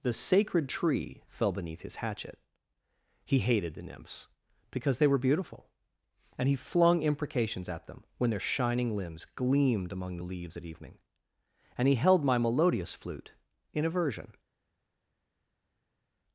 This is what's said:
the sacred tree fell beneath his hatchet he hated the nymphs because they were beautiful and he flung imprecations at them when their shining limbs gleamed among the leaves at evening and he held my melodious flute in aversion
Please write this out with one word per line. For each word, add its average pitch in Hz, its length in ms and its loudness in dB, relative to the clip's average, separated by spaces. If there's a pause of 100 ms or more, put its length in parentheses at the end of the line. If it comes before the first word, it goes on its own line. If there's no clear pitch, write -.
the 123 100 0
sacred 180 540 0
tree 98 600 -2
fell 107 240 0
beneath 85 300 -6
his - 160 -10
hatchet - 420 -8 (840)
he 135 160 2
hated 95 360 0
the 90 80 -10
nymphs - 440 -14 (440)
because 127 260 -2
they 151 80 4
were 139 140 4
beautiful 135 500 -2 (680)
and 131 100 2
he 139 60 4
flung 170 480 4
imprecations 131 680 -2
at 85 160 -6
them - 180 -14 (140)
when 123 140 2
their 104 80 0
shining 120 560 -2
limbs 87 300 -6
gleamed 127 680 2
among 90 260 -6
the 90 60 -6
leaves 87 360 -8
at 87 80 -8
evening 80 360 -12 (760)
and 131 120 2
he 139 80 4
held 160 280 4
my 127 140 4
melodious 120 560 2
flute - 380 -10 (400)
in 151 120 -2
aversion 165 500 -4 (2000)